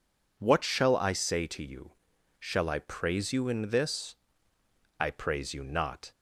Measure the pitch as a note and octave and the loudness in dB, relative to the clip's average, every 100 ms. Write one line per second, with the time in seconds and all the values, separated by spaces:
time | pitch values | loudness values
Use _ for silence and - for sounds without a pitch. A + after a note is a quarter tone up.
0 | _ _ _ _ G#2 D3+ - - C3 B2+ | _ _ _ _ 4 4 4 2 4 6
1 | G2 F#2 - E2+ E2 - C#2+ C2 - _ | 2 0 0 0 0 -6 -10 -10 -14 _
2 | _ _ _ _ - F#2+ E2 D2+ - - | _ _ _ _ -2 0 0 -2 -6 -4
3 | E2+ F#2 G2+ C3 B2+ A#2 G#2+ A#2 D3+ - | 0 0 0 -2 0 -2 2 0 0 -4
4 | - - _ _ _ _ _ _ _ _ | -8 -16 _ _ _ _ _ _ _ _
5 | D#2 - - D2 C2+ C#2+ C2+ D#2+ D2+ - | -4 -2 -2 -2 -4 -8 -4 -2 -2 -4
6 | - _ | -18 _